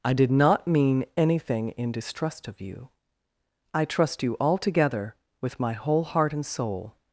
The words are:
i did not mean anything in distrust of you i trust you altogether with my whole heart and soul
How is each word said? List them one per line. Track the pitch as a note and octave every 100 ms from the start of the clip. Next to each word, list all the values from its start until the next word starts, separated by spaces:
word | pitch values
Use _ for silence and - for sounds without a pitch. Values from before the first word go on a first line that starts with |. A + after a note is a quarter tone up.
i | B2+
did | C3 B2+
not | C3+ D3 G3+ -
mean | D#3 C#3 C3 -
anything | - D#3+ E3 - A#2 A2
in | - A#2+
distrust | A#2 - - D#3+ - -
of | G2+
you | F#2+ F#2+ C3 _ _ _ _ _ _ _ _
i | D#3
trust | D#3 - D#3+ -
you | B2+ A2+
altogether | C#3+ F#3+ G#3 E3+ D3 A2+ G#2 _ _ _
with | B2+ -
my | A#2+
whole | A2 C#3+ D#3
heart | D#3+ E3+ D3+
and | D3
soul | C#3+ - A#2 F#2 F#2 _ _